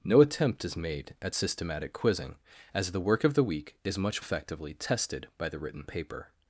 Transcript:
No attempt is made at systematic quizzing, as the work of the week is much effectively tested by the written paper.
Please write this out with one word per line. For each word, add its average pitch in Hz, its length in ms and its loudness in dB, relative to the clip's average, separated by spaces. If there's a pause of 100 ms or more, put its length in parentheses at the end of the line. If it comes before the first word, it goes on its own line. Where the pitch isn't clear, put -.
No 107 180 8
attempt 147 440 4
is 87 100 -4
made 80 460 -6
at 95 140 -4
systematic 78 580 -4
quizzing, 90 440 0 (380)
as 90 180 -2
the 95 80 0
work 104 240 4
of 147 100 4
the 143 100 6
week 80 400 -4
is 95 140 -2
much 101 240 -2
effectively 78 560 -6
tested - 540 -4 (100)
by 82 100 -4
the 78 100 -6
written 73 260 -8
paper. - 460 -8 (180)